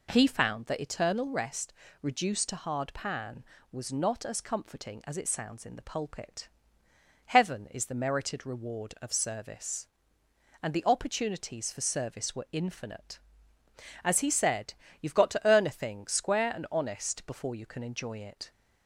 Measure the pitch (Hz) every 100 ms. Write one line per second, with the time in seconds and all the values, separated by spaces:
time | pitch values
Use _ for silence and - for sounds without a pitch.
0 | - 240 262 - 117 107 113 139 143 -
1 | 170 208 269 226 117 - - - - -
2 | 143 127 185 202 - 185 170 147 139 -
3 | 202 147 107 135 - - _ 127 123 135
4 | 180 240 - 220 - 208 - 135 - 107
5 | - 156 - - 110 113 117 120 - 160
6 | 151 - - - - _ _ _ _ _
7 | _ _ - 254 208 117 101 131 - 127
8 | 131 139 - 135 131 123 117 113 107 -
9 | 117 - 113 110 107 107 - - - _
10 | _ _ _ _ _ - 160 160 - 247
11 | 269 - 226 185 - 117 - - - 147
12 | 120 110 - 131 - 160 180 - 110 -
13 | - - - - - _ _ - - -
14 | 175 180 - - 170 110 110 - - -
15 | 151 - - - 214 214 175 - 120 101
16 | 104 - - 208 233 - 156 160 131 101
17 | - - - 127 131 117 110 127 120 117
18 | 120 110 104 - - _ _ _